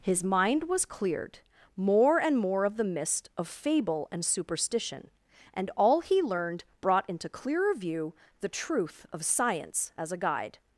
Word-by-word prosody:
His 185 -2 +1
mind 190 - +3
was 370 +2 +1
cleared - - -5 0.4
more 215 - +5
and 315 -4 +3
more 195 -2 +1
of 205 +2 -1
the 230 - +1
mist 165 -6 -1
of 175 -1 -4
fable 285 - -1
and 170 0 -4
superstition, 185 +6 -1 0.4
and 190 +1 -4
all 255 +11 +6
he 385 +2 +3
learned 175 - -3 0.2
brought 190 +1 +2
into 170 -2 -7
clearer 355 - 0
view 165 - -5 0.3
the 200 - -3
truth 185 - -3
of 165 -3 -7
science 240 +4 +1
as 165 +1 -6
a 185 - -4
guide. - - -3
195 Hz, 160 wpm, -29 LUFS, 175-265 Hz, 0.4 s, all